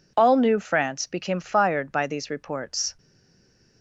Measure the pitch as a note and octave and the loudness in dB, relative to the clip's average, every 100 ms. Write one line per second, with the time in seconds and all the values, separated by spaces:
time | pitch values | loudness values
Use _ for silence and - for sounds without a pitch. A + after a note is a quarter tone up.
0 | _ - A#3 C4 A#3 G#3+ - E3 C3+ C3+ | _ 4 6 6 4 2 0 0 0 -6
1 | - - - F3+ - G#3 G3 D3+ C#3 D3+ | -8 -8 -4 -6 0 2 2 0 -2 -4
2 | C#3+ D3 - C#3+ - C#3+ B2 - - - | -4 -6 -8 -10 -8 -10 -6 -6 -6 -8
3 | _ _ _ _ _ _ _ _ | _ _ _ _ _ _ _ _